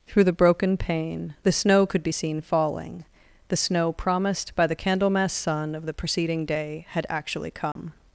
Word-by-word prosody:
Through 200 -2 +5
the 185 - +4
broken 180 +2 +4
pane 160 -2 -4
the 190 - +5
snow 195 +1 +5
could 190 -3 -2
be 165 - -1
seen 155 -1 -3
falling. 160 0 -2 0.5
The 180 - 0
snow 170 -1 +2
promised 185 +2 -1
by 170 - +5
the 165 0 -3
Candlemas 190 0 +1
sun 155 -1 -2
of 155 0 -9
the 160 - -5
preceding 165 -1 -2
day 155 +1 -5
had 165 -2 -3
actually 155 -2 -5
come. 155 +1 -7
165 Hz, 175 wpm, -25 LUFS, 160-185 Hz, 0.5 s, Through